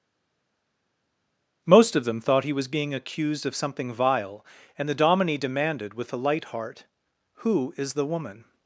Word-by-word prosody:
Most 230 -6 +9
of 150 - +2
them 115 -1 -3
thought 135 +3 +2
he 150 +1 -3
was 135 -2 -3
being 145 0 -3
accused 150 +3 -4
of 135 - -4
something 140 -4 -5
vile, 110 -5 0 0.3
and 145 +1 -4
the 145 - -1
Dominie 160 0 +3
demanded, 140 -5 -3
with 120 +3 -9
a 130 - -4
light 145 +5 -1
heart, 115 -1 -10 0.5
"Who 190 - -1
is 140 -1 -4
the 145 -1 -1
woman?" 145 -9 -7
140 Hz, 160 wpm, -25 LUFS, 125-150 Hz, 0.5 s, Most